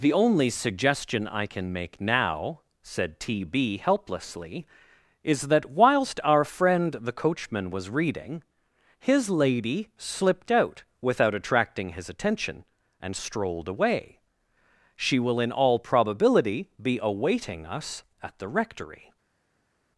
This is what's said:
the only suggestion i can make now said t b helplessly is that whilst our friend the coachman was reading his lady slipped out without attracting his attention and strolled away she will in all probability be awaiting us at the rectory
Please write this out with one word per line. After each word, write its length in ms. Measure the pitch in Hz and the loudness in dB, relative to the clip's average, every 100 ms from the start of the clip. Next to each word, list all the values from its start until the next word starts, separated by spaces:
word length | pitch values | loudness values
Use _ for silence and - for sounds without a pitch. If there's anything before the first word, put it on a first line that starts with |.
the 120 | 143 | 4
only 360 | 160 233 190 127 | 4 4 4 2
suggestion 760 | - 120 92 135 143 - 113 104 | 0 -4 2 2 2 -2 -4 -2
i 180 | 104 | -4
can 300 | 104 - 92 | -4 -4 -4
make 260 | 90 87 - | -4 -8 -4
now 640 | 101 123 101 78 104 160 _ _ | 2 2 2 -2 -6 -10 _ _
said 380 | - - 87 78 | -10 -4 -4 -6
t 240 | - 107 | -6 -4
b 320 | 85 131 123 98 | -2 -2 -2 -2
helplessly 880 | - 202 - 90 - - 82 131 - _ _ _ _ _ | 0 0 -2 -10 -8 -14 -12 -12 -14 _ _ _ _ _
is 260 | - 139 139 | -2 -2 2
that 160 | 151 143 | 2 2
whilst 560 | 143 240 285 262 - | 4 6 6 0 -2
our 220 | 147 151 147 | 4 4 2
friend 480 | - 185 180 170 | 2 2 4 0
the 180 | 131 117 | -2 -6
coachman 580 | - 160 170 - 107 92 | 0 -2 -2 -4 -4 -2
was 200 | 95 92 | -6 -4
reading 520 | 131 165 87 80 160 _ _ _ _ _ _ | -2 -2 -4 -10 -12 _ _ _ _ _ _
his 320 | - 277 214 | 2 2 2
lady 600 | 170 139 123 110 160 214 _ | 2 4 2 0 -4 -6 _
slipped 540 | - - 190 180 - | -12 0 2 2 2
out 320 | 233 117 - _ _ | 2 2 -4 _ _
without 340 | 127 123 113 101 | -2 4 2 2
attracting 540 | - 123 110 - 92 | 2 2 2 -4 -8
his 180 | 85 87 | -8 -12
attention 560 | 82 208 214 - 69 - _ _ _ | -4 -4 -2 -6 -10 -20 _ _ _
and 120 | 92 | -10
strolled 540 | 95 - 113 95 85 80 | -10 -8 -4 -4 -4 -6
away 540 | 101 226 190 - _ _ _ _ _ _ _ _ - | -2 0 0 -6 _ _ _ _ _ _ _ _ -8
she 240 | - 131 | 0 0
will 180 | 120 120 | 0 0
in 140 | 120 | -2
all 280 | 127 135 120 | 2 2 2
probability 880 | - 127 110 104 233 226 110 113 196 - | 4 4 4 2 4 4 2 -4 -8 -6
be 160 | 117 120 | -4 0
awaiting 640 | 107 101 143 233 - 85 80 | -2 0 -2 -2 -4 -12 -10
us 400 | 123 - - _ _ | -10 -10 -14 _ _
at 160 | 85 _ | -16 _
the 80 | 95 | -6
rectory 640 | 170 220 - 78 - - _ _ _ _ _ _ _ _ | -4 -4 -10 -16 -16 -20 _ _ _ _ _ _ _ _